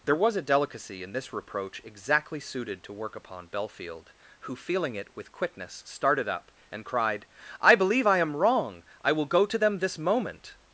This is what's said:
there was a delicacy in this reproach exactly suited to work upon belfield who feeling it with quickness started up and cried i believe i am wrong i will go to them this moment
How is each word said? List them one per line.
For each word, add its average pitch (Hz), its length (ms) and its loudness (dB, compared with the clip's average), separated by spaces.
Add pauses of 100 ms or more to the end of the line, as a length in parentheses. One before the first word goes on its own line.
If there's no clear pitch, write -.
there 143 120 2
was 202 200 2
a 185 60 -2
delicacy 131 640 0
in 95 80 -10
this 123 200 -6
reproach 101 520 -6
exactly 135 560 -2
suited 107 440 -8
to - 100 -14
work 107 220 -8
upon 90 320 -14
belfield 87 640 -8 (280)
who 131 140 -8
feeling 160 400 -2
it 101 200 -10
with - 160 -12
quickness - 540 -8
started 139 420 0
up 92 240 -4 (200)
and 107 120 -10
cried 110 440 -2 (320)
i 214 160 10
believe 214 320 2
i 196 120 6
am 156 180 2
wrong 151 480 2 (180)
i 147 100 2
will 156 140 2
go 180 200 4
to 214 120 -4
them 208 220 2
this 185 180 -2
moment 165 580 -2 (180)